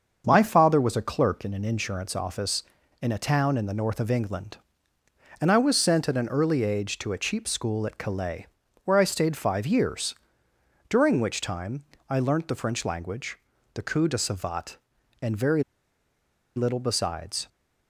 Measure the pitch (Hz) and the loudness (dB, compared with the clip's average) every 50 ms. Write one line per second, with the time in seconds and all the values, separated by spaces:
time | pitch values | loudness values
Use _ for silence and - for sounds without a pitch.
0 | _ _ _ _ - 117 135 202 214 - - 170 160 160 156 147 127 117 - 113 | _ _ _ _ 2 6 6 6 6 6 6 6 6 8 6 4 2 2 0 -2
1 | 104 - - - 139 104 - - - 101 98 98 101 110 117 107 - - 101 92 | -4 -4 0 2 2 2 2 -2 -6 -6 -4 -4 -2 -2 -2 -2 -2 -4 -4 -6
2 | 92 - - 95 92 92 - - 101 98 - - - _ _ _ _ _ _ _ | -6 -6 -6 -6 -6 -6 -6 -6 -4 -4 -4 -6 -8 _ _ _ _ _ _ _
3 | - 120 110 98 - - 147 143 139 143 139 120 104 98 98 107 110 110 107 - | -2 -2 -2 -2 0 0 2 2 2 2 0 0 -2 -2 -2 -2 -2 -2 -2 -2
4 | 120 110 127 120 113 101 101 92 98 104 - - _ _ _ _ _ _ _ _ | -2 0 0 -2 0 -4 -6 -8 -8 -12 -16 -20 _ _ _ _ _ _ _ _
5 | _ _ _ _ _ - - - 151 170 202 226 254 294 262 - - 180 165 160 | _ _ _ _ _ -20 -6 -2 2 4 4 4 4 2 2 2 2 4 2 2
6 | - - 135 127 120 110 123 139 160 160 160 135 110 104 104 101 104 107 - - | 2 0 -2 -2 -2 0 0 0 2 2 2 2 2 2 0 0 -2 -4 -8 -8
7 | - 107 95 - - - - 226 220 - - - - 113 107 110 107 107 - - | -4 -6 -4 -4 -4 -4 -4 -4 -4 -6 -6 -4 -2 -2 -2 -2 -2 -4 -6 -6
8 | - 107 98 95 92 87 82 82 - _ _ _ _ _ _ _ _ - 190 202 | -6 -4 -4 -2 -2 -4 -4 -8 -12 _ _ _ _ _ _ _ _ 2 4 4
9 | 190 185 - - 160 165 151 - - 110 95 101 107 143 233 262 147 80 - - | 4 4 2 0 0 0 0 0 -2 0 0 0 0 0 2 2 2 0 -2 -6
10 | - - - _ _ _ _ _ _ _ _ _ _ _ _ _ _ _ - 240 | -8 -8 -8 _ _ _ _ _ _ _ _ _ _ _ _ _ _ _ 2 4
11 | 294 311 233 135 113 98 - - - - 92 87 90 104 123 143 143 _ - _ | 4 4 4 2 2 0 -2 -4 -6 -6 -6 -6 -6 -6 -6 -8 -10 _ -20 _
12 | _ - 135 135 131 135 147 160 160 - 127 - - 113 117 - - 101 85 85 | _ -2 0 0 2 2 2 0 0 -2 -6 -4 -2 -4 -4 -2 -4 -4 -4 -4
13 | 85 87 95 127 - - - _ _ _ _ _ _ _ _ - - - - 151 | -6 -8 -8 -8 -8 -10 -12 _ _ _ _ _ _ _ _ -10 -8 -2 0 0
14 | 160 160 127 117 - - 107 92 - 87 85 85 - - - _ _ _ _ _ | 2 2 0 -2 -2 -2 -4 -4 -4 -4 -4 -6 -8 -8 -20 _ _ _ _ _
15 | _ _ _ _ - 117 110 101 123 143 160 156 135 _ _ _ _ _ _ _ | _ _ _ _ -4 -4 -2 0 2 2 2 2 0 _ _ _ _ _ _ _
16 | _ _ _ _ _ _ _ _ _ _ _ 123 120 123 127 120 123 120 110 - | _ _ _ _ _ _ _ _ _ _ _ -2 0 0 0 0 -2 -2 -2 0
17 | - 87 82 80 82 - - - - _ _ _ _ _ _ _ _ | -2 -2 -4 -6 -10 -10 -10 -10 -10 _ _ _ _ _ _ _ _